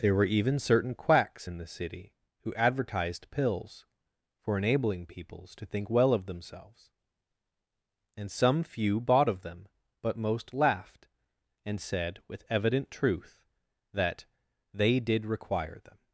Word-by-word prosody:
There 100 -3 +4
were 100 +1 +5
even 110 +7 +2
certain 120 -1 +2
quacks - - +3
in 85 -1 -9
the 85 - -11
city - - -10 0.3
who - - -7
advertised 115 -8 0
pills 125 -9 -3 0.6
for 105 -2 -1
enabling 105 -5 +1
peoples 90 +1 -16
to - - -12
think 100 -1 -6
well 125 +3 +5
of 100 -6 +1
themselves, 85 -3 -14 1.2
and 105 -2 -9
some 130 +10 +3
few 110 -9 -1
bought 125 +4 +5
of 95 -5 -1
them, 90 +3 -14 0.3
but 115 0 -2
most 110 +2 -3
laughed, 145 +3 0 0.6
and 105 0 -4
said, 90 +1 -4
with - - -12
evident 115 +5 +1
truth, - - -2 0.5
that - - -1 0.5
they 105 +5 +4
did 110 -2 0
require 110 -1 -4
them. - - -25
110 Hz, 140 wpm, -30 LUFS, 95-120 Hz, 1.2 s, were